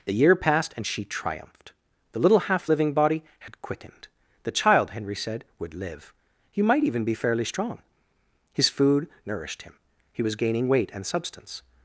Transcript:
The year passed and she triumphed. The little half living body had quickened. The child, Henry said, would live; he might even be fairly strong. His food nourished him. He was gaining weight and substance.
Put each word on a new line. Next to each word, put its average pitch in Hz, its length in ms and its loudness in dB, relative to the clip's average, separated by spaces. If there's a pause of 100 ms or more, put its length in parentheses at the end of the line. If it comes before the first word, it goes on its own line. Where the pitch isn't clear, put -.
The 101 80 -4
year 147 220 6
passed 160 400 0
and 110 100 -6
she - 200 -6
triumphed. - 680 -10 (400)
The 113 60 -6
little 185 200 4
half 185 300 -2
living 151 260 2
body 156 300 2 (180)
had - 200 -20
quickened. - 460 -12 (360)
The 113 80 -4
child, 135 400 4
Henry 101 240 -8
said, 110 300 -8 (140)
would 82 160 -8
live; 87 380 -12 (380)
he 196 100 -2
might 240 220 4
even 117 220 0
be 113 100 0
fairly 117 300 0
strong. - 360 -6 (720)
His - 160 2
food 143 380 2 (180)
nourished 95 380 -8
him. 80 120 -20 (360)
He - 120 -4
was 110 160 0
gaining 113 320 0
weight 127 260 2
and 98 120 -8
substance. - 560 -8 (220)